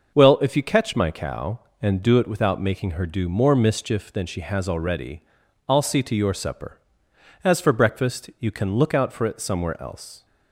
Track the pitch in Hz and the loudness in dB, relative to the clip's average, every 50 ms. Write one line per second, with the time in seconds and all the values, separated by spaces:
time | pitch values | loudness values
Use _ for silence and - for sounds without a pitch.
0 | _ _ _ 147 139 135 147 - - 131 - 147 135 - - 226 - - - 120 | _ _ _ 8 8 8 8 6 2 0 0 -2 -2 2 0 0 0 0 -2 0
1 | 92 78 - - 82 71 62 57 64 87 113 - _ _ _ _ - 104 98 92 | 0 0 -2 -6 -8 -8 -6 -6 -6 -6 -8 -8 _ _ _ _ 0 0 0 2
2 | 92 120 120 123 - - 110 - 110 98 92 - 98 95 92 - - 95 76 85 | 4 4 4 4 2 0 -2 -2 0 0 0 0 -2 -4 -4 -2 -6 -6 -4 -4
3 | 92 82 82 95 90 87 87 104 127 143 143 131 110 110 107 - - - 113 98 | -6 -4 -4 -4 -4 -2 0 2 2 4 4 4 4 2 2 0 -4 -4 -4 -4
4 | - - _ 104 92 - - 98 80 - 104 98 90 95 85 82 82 87 87 76 | -4 -6 _ -8 -8 -6 -8 -10 -8 -6 -6 -4 -4 -4 -4 -2 -2 -4 -4 -4
5 | 64 64 76 80 _ _ _ _ _ _ _ _ _ - 135 147 139 - - 143 | -6 -12 -12 -14 _ _ _ _ _ _ _ _ _ 0 0 0 0 0 -2 -2
6 | 123 - 120 104 104 98 95 - - 78 65 _ - - - _ _ _ _ _ | -2 0 -2 0 0 0 -2 -4 -6 -8 -8 _ -14 -16 -16 _ _ _ _ _
7 | _ _ _ _ _ - - _ - 190 175 - - 160 123 113 120 107 - - | _ _ _ _ _ -20 -20 _ 0 0 0 2 2 0 2 4 2 0 2 -2
8 | 131 123 - - - - - _ - 107 - - 110 95 98 117 151 - - 143 | -4 -4 -4 -8 -16 -18 -14 _ -6 -6 -4 -2 -4 -2 0 0 0 0 2 -2
9 | 127 - - - 117 107 - - - - 101 87 85 85 - - - 58 - - | -2 -2 -4 -4 -4 -4 -4 -8 -6 -6 -4 -2 -2 -4 -6 -8 -10 -14 -14 -14
10 | - - - - _ _ _ _ _ _ | -18 -20 -20 -20 _ _ _ _ _ _